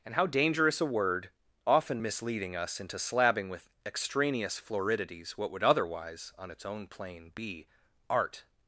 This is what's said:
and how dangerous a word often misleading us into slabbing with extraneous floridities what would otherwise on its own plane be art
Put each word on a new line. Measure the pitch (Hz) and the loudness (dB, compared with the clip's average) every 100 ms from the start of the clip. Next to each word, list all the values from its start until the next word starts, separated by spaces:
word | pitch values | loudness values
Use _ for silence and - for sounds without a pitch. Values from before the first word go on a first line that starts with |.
and | 113 | -2
how | 117 | 0
dangerous | 185 135 156 160 156 - | 2 4 2 4 2 4
a | |
word | 156 113 95 90 92 _ _ _ | 2 2 2 0 -4 _ _ _
often | - 147 - 123 | 4 4 4 -2
misleading | 110 - 117 113 92 | -2 -2 -4 -2 -2
us | 90 87 - | -4 -4 -6
into | 92 95 | -8 -6
slabbing | - 120 120 107 95 | -2 6 6 4 -2
with | 90 - _ | -8 -12 _
extraneous | 104 - - 139 143 127 101 - | -8 -6 -2 0 2 2 -2 -6
floridities | - 104 98 110 90 85 82 | -4 0 2 2 0 -8 -12
what | - 101 | -4 -4
would | 92 | 2
otherwise | 110 147 87 82 82 82 - - | 2 4 -2 -4 -8 -12 -14 -12
on | 92 | -12
its | 80 | -10
own | 101 107 98 | -8 -8 -10
plane | - 95 85 82 | -10 -10 -10 -14
be | - 113 85 - _ _ _ _ | -10 -10 -10 -16 _ _ _ _
art | 123 95 - _ _ | 0 0 -4 _ _